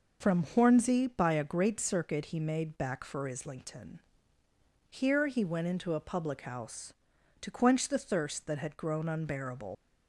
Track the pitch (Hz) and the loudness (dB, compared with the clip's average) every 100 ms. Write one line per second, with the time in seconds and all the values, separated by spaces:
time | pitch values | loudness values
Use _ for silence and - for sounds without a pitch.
0 | _ _ 208 180 165 - 240 240 240 247 | _ _ 2 4 4 6 8 8 6 2
1 | 262 - 170 156 147 175 208 208 - 190 | 0 2 2 2 0 2 2 0 0 -2
2 | - 151 151 165 156 156 160 151 135 131 | 0 -4 -2 -4 -2 -2 -4 -4 -6 -4
3 | - 147 135 123 160 127 - 127 101 175 | -8 -6 -6 -6 -10 -10 -12 -14 -14 -16
4 | _ _ _ _ _ _ _ _ _ - | _ _ _ _ _ _ _ _ _ -2
5 | 262 285 294 254 185 165 170 180 180 156 | 2 2 2 0 0 0 0 -2 -2 -4
6 | - 185 160 135 - 123 110 - - - | -2 -4 -2 -6 -8 -8 -10 -12 -16 -20
7 | _ _ _ _ - - 247 262 - 277 | _ _ _ _ -12 2 4 4 0 -4
8 | - 185 147 - - 147 156 - 165 156 | 0 -2 -2 -6 -6 -4 -4 -6 -4 -2
9 | 165 160 156 135 135 127 95 101 _ _ | -2 -4 -4 -4 -6 -8 -10 -12 _ _